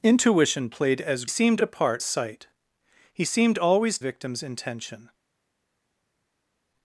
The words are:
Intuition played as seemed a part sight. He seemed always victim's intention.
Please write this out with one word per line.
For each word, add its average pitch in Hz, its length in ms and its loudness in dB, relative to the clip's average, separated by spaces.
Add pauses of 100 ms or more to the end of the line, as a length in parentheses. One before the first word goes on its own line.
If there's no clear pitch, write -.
Intuition 185 680 4
played 135 280 0
as 131 280 -6
seemed 226 340 0
a 113 60 0
part 120 340 -2
sight. 113 440 -6 (640)
He 180 120 -4
seemed 226 340 0
always 190 400 2
victim's 127 440 -8
intention. 117 640 -12 (1800)